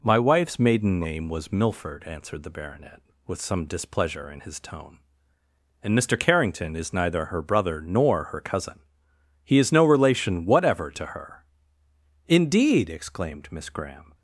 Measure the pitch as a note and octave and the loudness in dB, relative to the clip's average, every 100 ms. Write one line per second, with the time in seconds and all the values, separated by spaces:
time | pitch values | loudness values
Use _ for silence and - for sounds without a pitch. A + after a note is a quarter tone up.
0 | A2 A2+ A#2+ E3 E3+ - A#2+ A2+ G#2 F2+ | 4 4 6 4 2 2 4 4 2 0
1 | D#2+ D#2+ D#2+ D#2+ D2+ G2 A2+ - D#2 D2 | -2 -4 -4 -6 -4 0 0 -2 -12 -12
2 | F2 D#2 - D2+ D2+ D#2+ D2 C#2+ - - | -12 -14 -12 -12 -12 -12 -12 -14 -20 -20
3 | _ _ - F2 - F#2 D#2 F2 - - | _ _ -10 -10 -4 -4 -4 -8 -6 -2
4 | E2+ D2+ C#2+ D2 - D2+ - D#2+ D2 - | -2 -4 -12 -14 -14 -16 -14 -16 -16 -20
5 | _ _ _ _ _ _ _ _ G#2 A2+ | _ _ _ _ _ _ _ _ 0 0
6 | - A#2 - F3 A#2 - E2 D#2+ D#2+ F#2+ | 2 0 2 2 2 -4 -8 -6 -6 -2
7 | F2 E2 D#2+ F2 D#2 G#2 F2+ D#2 D#2+ G#2 | -2 -2 -4 -8 0 0 0 -6 -2 2
8 | C#3+ E2+ D2+ D#2 - F#2+ - - _ _ | 2 0 -4 -10 -6 -6 -6 -16 _ _
9 | _ _ _ _ - C3+ C3 D#3+ D#3+ C#3+ | _ _ _ _ 2 2 4 4 6 6
10 | C3+ B2+ - F2 E2+ C#3+ F3 F2 D2 - | 6 2 -2 -2 2 4 4 -2 -6 -8
11 | E2+ - C#2+ - _ _ _ _ _ _ | -10 -10 -14 -18 _ _ _ _ _ _
12 | _ _ - E3+ D#3+ G3 D4 G3 G2 D#2+ | _ _ 2 4 6 4 4 4 0 -8
13 | - - E2 D2 - D#2 - - D2 C#2 | -12 -6 -6 -6 -12 -12 -10 -10 -10 -14
14 | D2 _ | -20 _